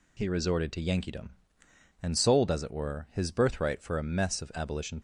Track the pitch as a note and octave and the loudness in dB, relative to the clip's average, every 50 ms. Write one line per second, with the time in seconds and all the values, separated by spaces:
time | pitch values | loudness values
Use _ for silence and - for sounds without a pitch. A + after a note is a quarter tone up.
0 | _ _ _ - G#2+ F#2 F2+ F2 D#2+ F2+ F2 E2+ E2 D2+ - F2+ D#2+ F2 F#2 F2+ | _ _ _ -4 -2 0 0 0 2 2 2 2 0 -2 -2 -2 0 2 0 0
1 | F2 - D2+ - - - - _ _ _ _ _ - _ _ _ - _ _ _ | 0 -2 -10 -10 -12 -12 -18 _ _ _ _ _ -20 _ _ _ -20 _ _ _
2 | - F2 D#2+ - - A#2 B2+ C#3+ B2 E2+ E2+ D2 D2+ - B1 D2+ D2+ D2 D2 D2+ | -4 -2 0 4 6 6 6 6 6 4 0 -2 -2 -6 -4 -4 -4 -4 -4 -6
3 | D#2 - _ G2+ F2+ E2 - - B2 C3+ - - D#2+ D2 C#2+ - - - E2+ D#2+ | -10 -6 _ -2 -2 -2 2 2 2 2 2 0 0 0 0 -2 -4 -4 -2 -2
4 | D2+ D2+ E2 F#2 G2 F2+ - - - - - D#2+ D#2+ C#2+ D2+ D2+ D2 - E2 D#2 | -2 0 0 2 2 0 0 -6 -8 -8 -6 -6 -6 -4 -4 -6 -6 -6 -8 -8